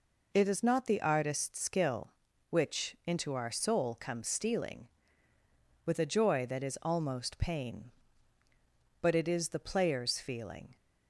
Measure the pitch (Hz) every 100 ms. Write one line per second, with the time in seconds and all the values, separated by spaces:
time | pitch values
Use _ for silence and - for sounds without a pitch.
0 | _ _ _ 202 196 196 233 254 254 208
1 | 156 151 147 143 - - - 190 160 113
2 | - _ _ _ _ 170 139 - - -
3 | - 175 - 131 117 - - 220 127 113
4 | - 117 113 - 220 220 - 57 - _
5 | _ _ _ _ _ _ _ _ - 165
6 | 151 208 220 139 123 131 135 - 165 170
7 | 151 127 123 - - 160 120 90 120 _
8 | _ _ _ _ _ _ _ _ _ _
9 | 170 165 156 175 160 156 - 196 180 131
10 | 123 - - 117 104 - - - _ _